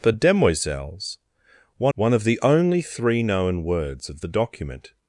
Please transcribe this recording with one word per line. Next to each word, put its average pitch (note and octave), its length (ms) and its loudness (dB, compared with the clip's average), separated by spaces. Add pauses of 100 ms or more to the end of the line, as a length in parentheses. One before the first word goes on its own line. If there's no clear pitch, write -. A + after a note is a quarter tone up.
The A2+ 80 4
Demoiselles! F#2 1080 0 (580)
One C3 180 0
one A2+ 180 2
of G#2+ 120 2
the A2+ 180 2
only F3 380 4
three A#2 420 -2
known F#2 400 0
words D#2 460 -4
of D2 100 -14
the F#2 80 -10
document! D#2+ 680 -6 (160)